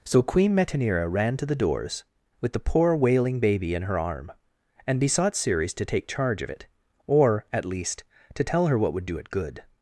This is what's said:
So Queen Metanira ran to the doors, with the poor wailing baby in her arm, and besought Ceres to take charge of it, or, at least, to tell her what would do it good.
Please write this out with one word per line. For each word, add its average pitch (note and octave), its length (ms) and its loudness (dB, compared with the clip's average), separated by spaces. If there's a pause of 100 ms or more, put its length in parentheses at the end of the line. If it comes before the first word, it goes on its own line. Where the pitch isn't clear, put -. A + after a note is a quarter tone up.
So - 180 4
Queen G3 340 2
Metanira A#2 540 0
ran G#2+ 280 0
to D3 80 -4
the C#3+ 100 -2
doors, D2+ 480 -2 (380)
with B2 120 -4
the - 60 -2
poor E3 360 2
wailing B2+ 440 2
baby G2 360 0
in F2 80 -4
her F#2 160 -2
arm, D#2 320 -6 (560)
and C3 120 0
besought E3+ 360 0
Ceres F2 400 0
to G#2 100 -4
take - 220 -4
charge B2+ 340 -4
of C2+ 100 -8
it, - 180 -12 (400)
or, C3 460 4
at A2+ 140 -2
least, F2+ 380 -6 (300)
to - 100 -2
tell E3+ 240 2
her C3 100 2
what F2+ 160 2
would F2+ 120 -4
do E2+ 120 -4
it - 120 -12
good. D#2 340 -6 (180)